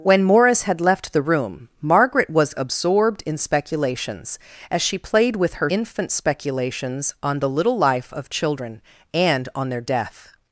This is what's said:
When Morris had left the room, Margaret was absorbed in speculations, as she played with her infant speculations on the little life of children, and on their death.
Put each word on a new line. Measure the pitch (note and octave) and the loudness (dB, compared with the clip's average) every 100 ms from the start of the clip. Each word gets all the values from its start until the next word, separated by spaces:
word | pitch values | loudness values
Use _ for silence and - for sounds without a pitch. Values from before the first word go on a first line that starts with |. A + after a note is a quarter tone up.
When | E3+ F#3+ | 4 4
Morris | F#3+ G#3+ B3 A#3 | 6 6 6 4
had | - E3 | 0 0
left | F3 F#3+ - | 2 2 0
the | D3+ | -2
room, | C#3 D#3+ A2 F2+ A#2+ _ | 2 0 -2 -10 -20 _
Margaret | D3+ F3+ B3+ C4+ - | 2 4 4 2 0
was | D#3+ D3 - | 0 0 -2
absorbed | C3 - E3+ G3 A3 G#3 | -6 -4 0 2 0 -2
in | - D3+ | -8 -8
speculations, | - D3 - D#3 C#3 B2+ - G2 - - - - - | -2 -2 -2 -4 -2 -4 -8 -10 -12 -16 -18 -20 -6
as | F3 | -2
she | - F3+ | -2 -4
played | - A3 A#3+ | 0 2 2
with | G#3+ F3 | 2 -2
her | - D3 | 0 -2
infant | G3 A3+ - F3+ | -2 -4 -6 -6
speculations | - D#3+ C#3+ C#3+ C3 B2+ - C3 C3 C#3 - | -4 -4 -4 -4 -4 -4 -4 -8 -6 -8 -6
on | C#3+ C#3+ | -4 -2
the | C3+ | -2
little | C#3 G3+ B3 | 0 0 2
life | C#3 B2+ - | 2 2 -6
of | C#3 - | -12 -10
children, | - D#3 C#3 A#2+ A2 _ _ _ | -4 -2 -2 -8 -12 _ _ _
and | D#3+ F3+ C3+ B2+ | 0 2 0 -2
on | C#3 C3 | -6 -4
their | B2 | -4
death. | A#2+ B2+ A#2 - - _ _ | -2 -2 -2 -10 -20 _ _